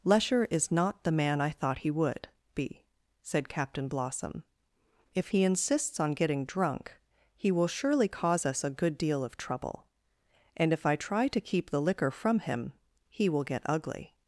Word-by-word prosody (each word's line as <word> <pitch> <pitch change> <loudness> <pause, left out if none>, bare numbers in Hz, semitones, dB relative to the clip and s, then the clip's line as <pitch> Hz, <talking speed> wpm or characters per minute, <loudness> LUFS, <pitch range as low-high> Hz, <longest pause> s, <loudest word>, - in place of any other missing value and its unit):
"Lesher 220 +5 +5
is 165 -4 +1
not 185 +4 +1
the 170 - +1
man 145 -2 +2
I 145 +1 +1
thought 135 -3 -2
he 155 - -1
would, 155 -1 -1 0.3
be," - - -6 0.4
said 145 -3 -2
Captain 140 -2 -4
Blossom. 130 -1 -5 0.7
"If 185 - -2
he 195 -2 +4
insists 285 +11 +2
on 150 -2 +1
getting 145 -3 0
drunk 185 +8 -2 0.4
he 200 - +1
will 175 -1 +3
surely 275 +5 +2
cause 170 -3 +1
us 135 -2 0
a 140 - 0
good 150 +2 -1
deal 150 -4 0
of 120 - -8
trouble, 125 0 -7 0.7
and 165 0 +4
if 160 0 -2
I 150 0 +5
try 210 - 0
to 230 -5 0
keep 185 -2 -2
the 145 - 0
liquor 155 -4 +1
from 220 +10 +1
him - - -5 0.4
he 210 -5 +1
will 145 -4 +1
get 130 -2 -4
ugly. 155 +2 -3
160 Hz, 180 wpm, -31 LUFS, 145-190 Hz, 0.7 s, Lesher